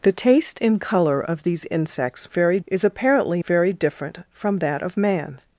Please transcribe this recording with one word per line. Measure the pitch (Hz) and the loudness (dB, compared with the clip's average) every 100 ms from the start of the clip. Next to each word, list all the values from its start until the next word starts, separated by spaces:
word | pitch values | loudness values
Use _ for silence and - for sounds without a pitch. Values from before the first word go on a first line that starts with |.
The | 196 | 2
taste | 190 254 269 - - | 2 4 4 2 -2
in | 226 214 | 0 0
colour | - 196 160 139 | 0 0 2 0
of | - 165 | -2 -4
these | 180 170 | -2 -4
insects, | - 165 156 - 127 - - | -4 -4 -4 -4 -4 -6 -6
very, | - 175 190 - | 0 2 0 -2
is | 185 | 0
apparently | 208 - 254 277 - 175 | 0 0 2 2 2 -2
very | - 175 180 | 0 2 2
different | 190 151 - 143 - - | 0 -2 -2 -10 -10 -20
from | _ 208 196 | _ -4 -2
that | 156 143 | -2 -2
of | 185 202 | -4 -2
man. | 202 185 147 135 _ | 0 -2 -6 -14 _